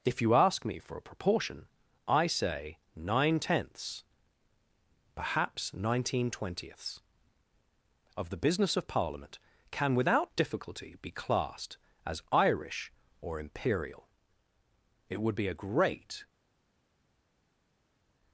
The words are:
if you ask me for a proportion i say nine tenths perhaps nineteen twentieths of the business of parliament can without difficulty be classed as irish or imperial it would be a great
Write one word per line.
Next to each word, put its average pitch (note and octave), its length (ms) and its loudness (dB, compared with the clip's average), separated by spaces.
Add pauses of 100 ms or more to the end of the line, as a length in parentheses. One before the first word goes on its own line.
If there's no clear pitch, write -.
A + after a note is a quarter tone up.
if - 160 0
you A2 140 6
ask E3+ 320 4
me F#2+ 140 -4
for - 180 -12
a - 40 -8
proportion - 640 -2 (420)
i D3+ 180 4
say D#2 540 -2 (160)
nine B2+ 440 2
tenths - 680 -2 (1080)
perhaps - 600 -4
nineteen B2 580 0
twentieths - 720 -8 (1120)
of F2+ 140 -6
the F2+ 80 -4
business F3+ 400 2
of F3+ 100 -2
parliament D2+ 520 -2 (320)
can C#3 240 2
without F3+ 420 4
difficulty - 640 -4
be F2 100 -10
classed - 680 -2 (300)
as D#2 240 -6
irish C#3+ 600 2 (260)
or D#2+ 220 -6
imperial D#2 680 -2 (1000)
it F#2+ 100 -4
would G#2+ 160 0
be G2 140 0
a F2 80 -2
great A2 720 -2 (2000)